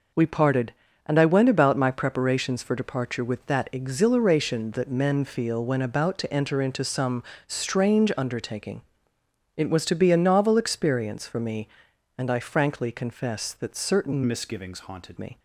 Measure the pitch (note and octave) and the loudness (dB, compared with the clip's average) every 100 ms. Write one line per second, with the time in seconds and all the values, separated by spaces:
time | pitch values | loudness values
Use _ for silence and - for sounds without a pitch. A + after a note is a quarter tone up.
0 | _ - D#3+ - D3+ C3 A#2 _ _ _ | _ 0 0 2 2 4 0 _ _ _
1 | - D3+ D#3+ F#3 B3 F#3 C#3 C#3 C3 - | 0 4 6 6 6 6 4 4 0 0
2 | C#3 C3 B2+ B2+ - B2 - B2 B2 C3 | -4 0 0 0 -2 -6 -4 -6 -4 -6
3 | A#2+ - A#2+ B2 - C3+ - C3 C3 C3 | -6 -4 -4 -4 -2 -2 -2 -8 -8 0
4 | A3+ B3 A3 D#3 - A#2+ A2 G#2+ B2+ B2+ | 2 4 4 2 2 -4 -4 -4 -4 0
5 | C#3+ C#3+ C#3 - A#2 A#2 A#2 C3 C3 C3+ | 0 0 -2 -4 -4 -2 -2 -2 -2 0
6 | E3 - - C#3+ C#3 C#3 C3+ C3 C3 - | -2 -2 -4 -2 -2 -2 -2 -4 -6 -2
7 | C3 B2 - - _ - - F#3+ G3 G#3+ | -2 -4 -8 -20 _ -8 -2 2 4 4
8 | G#3+ - B2+ A#2+ - G#2+ - A2+ _ _ | 2 0 -2 -4 -6 -10 -10 -14 _ _
9 | _ _ _ _ _ - D3 D#3+ - E3 | _ _ _ _ _ -4 0 0 0 2
10 | F#3 E3+ F3+ F#3+ G#3+ A3 A3 - E3 B2+ | 4 6 6 4 4 2 0 -2 0 0
11 | G#2+ G#2 - A#2+ A#2 A2 G#2+ - _ _ | -2 -8 -8 -6 -4 -6 -8 -18 _ _
12 | _ - B2+ B2 - D#3+ D3 - A#2+ - | _ -6 -2 -2 0 0 0 0 -6 -4
13 | A#2+ - B2+ G#2+ - - A2+ - - G3 | -8 -6 -6 -6 -8 -8 -10 -8 0 0
14 | C#3+ C#3 B2 A2+ - G#2+ F#2 F2+ - F#2 | 0 -2 0 -2 -6 -10 -10 -12 -14 -16
15 | - F2+ G2+ - | -14 -14 -14 -14